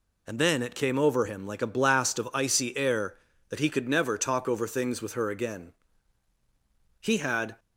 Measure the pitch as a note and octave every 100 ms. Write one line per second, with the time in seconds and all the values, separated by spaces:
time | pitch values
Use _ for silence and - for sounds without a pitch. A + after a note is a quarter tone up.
0 | _ _ - A2+ E3 C#3+ A#2+ - C#3 C3
1 | D3+ B2+ G#2 G2+ G2 G#2+ A#2 A2+ C3+ C3
2 | B2 - A2+ C3+ C3+ - B2 C#3 C3+ A2+
3 | G2 - _ _ _ A2 D3+ C#3 A#2+ D3
4 | C#3 G#2 - B2+ B2+ A#2 A2+ C3 B2 A#2
5 | A2 A#2+ G#2+ G2+ A#2 G2+ E2+ _ _ _
6 | _ _ _ _ _ _ _ _ _ _
7 | - G#3+ C#3+ A#2 A2 - _